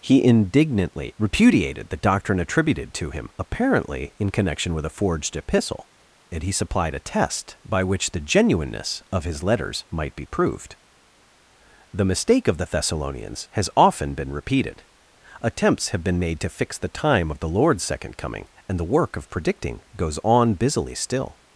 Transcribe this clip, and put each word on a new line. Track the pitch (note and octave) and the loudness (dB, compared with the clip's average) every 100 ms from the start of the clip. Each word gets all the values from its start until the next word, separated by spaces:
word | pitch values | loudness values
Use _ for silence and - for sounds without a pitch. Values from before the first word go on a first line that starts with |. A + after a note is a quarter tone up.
He | - C3 | 6 6
indignantly | B2 A#2 G2 C3+ D#3 G#2+ F2 - C2+ - | 8 6 6 4 4 2 -2 -4 -10 -4
repudiated | G#2+ - A#3+ D3 C#2+ - - | -2 6 6 6 0 -4 -10
the | - | 0
doctrine | G#2 G2 - F#2+ | 2 2 0 -2
attributed | E2+ - D#3+ - - | 0 0 0 -2 -4
to | - D2+ | -8 -6
him, | C2+ A1+ - | -6 -10 -10
apparently | - - C4 E3 - C2+ C2+ _ | -8 -2 2 2 0 -6 -8 _
in | G2+ | -2
connection | - F#2+ D2 F2+ | 0 0 -2 -4
with | D#2+ D2+ | -2 -4
a | |
forged | - G2+ D#2+ - - | -2 0 0 -4 -8
epistle, | - G3+ - - - _ _ _ _ | 0 0 0 -8 -12 _ _ _ _
and | E2+ | -6
he | F2 | -4
supplied | - G#2 G2 E2 | -2 -2 0 -2
a | C2+ | -4
test | - G#3+ - - - - | -4 -2 -2 -2 -10 -20
by | - G2 | -4 -2
which | F#2+ - - | 0 -2 -2
the | E2+ | -6
genuineness | D2 F#3+ A3+ G2 C#2 G#1+ - - _ | 0 4 4 2 -2 -6 -8 -10 _
of | F#2 | -4
his | D#2+ D2 | -4 -4
letters | F2 A#2 G#1 - - | 0 0 -2 -8 -6
might | E2 D2+ | -6 -6
be | - C2+ | -8 -8
proved. | - E3+ - - - _ _ _ _ _ _ _ _ _ - _ | -2 -2 -2 -14 -20 _ _ _ _ _ _ _ _ _ -20 _
The | F2+ | 0
mistake | F#2+ F#2 - B3+ - | 0 2 4 4 4
of | D#2+ | -2
the | F2 | -2
Thessalonians | D#2 - E2 C#2 C2 G1+ - - | -2 -2 -2 -4 -6 -10 -12 -6
has | - G2 | -4 0
often | - F#3 - C#2+ | 4 4 4 -6
been | C#2 C2+ | -4 -6
repeated. | C#2+ - C3+ - - _ _ _ _ - - | -6 0 0 0 -8 _ _ _ _ -20 -4
Attempts | A#2 - G#3 D3 - | -4 2 2 2 0
have | F2+ | -2
been | F2 F2 | 0 0
made | E2+ E2 | 0 -2
to | F2+ | -6
fix | - - - | -4 -6 -4
the | F2+ | -8
time | - D#3 A#2 D#2+ | -2 2 4 2
of | C#2+ | -4
the | D#2+ | -2
Lord's | F2+ D#3+ G#2 | 2 2 2
second | - B1 - - | -2 -6 -8 -10
coming, | C2+ G#1 - - - | -8 -10 -12 -18 -6
and | F#2 | -4
the | |
work | E2+ C#3+ D3+ - | 0 0 0 -4
of | - | -8
predicting | F2+ E2 - - - _ | -4 -4 -4 -6 -8 _
goes | F#2+ E2 D2 | -4 -4 -2
on | A2 A#2+ A#2 | 2 4 4
busily | F#2+ B2 B2+ C2+ | 2 0 0 -4
still. | B1+ - C3 - - _ | -8 -6 -4 -6 -12 _